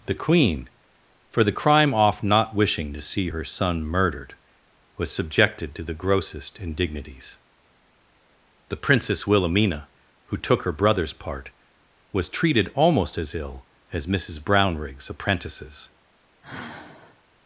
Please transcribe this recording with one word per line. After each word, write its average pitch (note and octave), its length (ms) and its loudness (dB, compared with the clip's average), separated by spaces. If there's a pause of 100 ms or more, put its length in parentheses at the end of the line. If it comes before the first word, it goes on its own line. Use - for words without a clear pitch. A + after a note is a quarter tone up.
The G2 80 -2
Queen, G2+ 520 2 (600)
for A#2+ 140 2
the G#2 80 4
crime D3+ 420 4
off G#2+ 300 4
not G#2 320 2
wishing F#2 380 0
to D2 80 -10
see F#2 280 -4
her D#2+ 160 -6
son E2+ 400 -2
murdered, E2 520 -2 (600)
was - 160 -4
subjected E2+ 640 0
to E2 100 -8
the D#2+ 120 -6
grossest F2+ 640 -2
indignities. D2+ 800 -6 (1300)
The - 60 -4
Princess G#2+ 520 2
Wilhelmina, F#2 600 2 (380)
who G2+ 120 -4
took - 260 0
her F2 100 -2
brother's F#2+ 400 2
part, - 380 -10 (600)
was F#2+ 180 0
treated B2 440 2
almost C#3 440 2
as D#2+ 160 -6
ill C#2+ 320 -8 (260)
as D#2+ 160 -4
Missus E2+ 320 -2
Brownrigg's D#2 720 0
apprentices. D#2 800 -6 (1600)